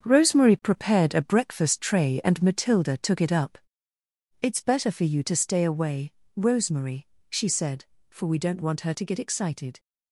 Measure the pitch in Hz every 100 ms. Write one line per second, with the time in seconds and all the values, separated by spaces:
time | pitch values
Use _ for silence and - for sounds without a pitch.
0 | 226 269 320 285 254 202 - 190 - 208
1 | 156 160 143 214 254 - 156 - - 196
2 | 139 131 - 175 185 185 - 214 151 135
3 | - 185 165 170 139 - _ _ _ _
4 | _ _ _ _ 254 - - 262 226 -
5 | 165 147 135 170 - 185 170 156 160 139
6 | 143 _ _ - 220 247 - 147 135 131
7 | _ _ _ - 196 - 156 135 - _
8 | _ - 175 160 175 180 156 156 165 156
9 | 180 190 247 - 185 - 131 - _ _
10 | _